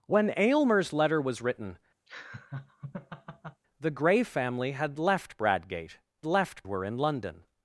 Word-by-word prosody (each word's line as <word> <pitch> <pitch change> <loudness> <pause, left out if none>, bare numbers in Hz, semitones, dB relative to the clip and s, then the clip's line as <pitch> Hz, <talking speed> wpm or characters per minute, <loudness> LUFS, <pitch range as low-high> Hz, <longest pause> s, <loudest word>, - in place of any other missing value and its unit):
When 210 +2 +3
Aylmer's 220 - +4
letter 155 +1 +3
was 125 -4 -5
written, 110 -7 -5 2.0
the 160 +1 -1
Grey 170 - +4
family 125 - -3
had 150 +1 -4
left 190 +2 0
Bradgate 90 -5 -2 0.3
left 185 - 0
were 95 -1 -5
in 110 +4 -6
London. 140 -5 -3
150 Hz, 120 wpm, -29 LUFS, 120-190 Hz, 2.0 s, Aylmer's